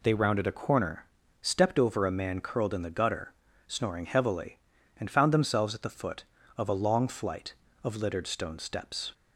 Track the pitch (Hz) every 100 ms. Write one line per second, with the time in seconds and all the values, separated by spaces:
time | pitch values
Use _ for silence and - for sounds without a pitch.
0 | 113 107 104 104 95 - - 139 87 80
1 | - _ _ _ - - 185 - 120 104
2 | 95 95 92 92 - 120 104 98 85 85
3 | 110 98 92 _ _ _ _ - 110 87
4 | 85 131 120 90 - - _ _ _ _
5 | 110 143 147 156 143 110 107 113 - -
6 | 90 - - _ - - 104 98 107 113
7 | 127 - 101 78 - - _ _ 127 107
8 | 107 92 78 - 85 78 - 92 - -
9 | - - _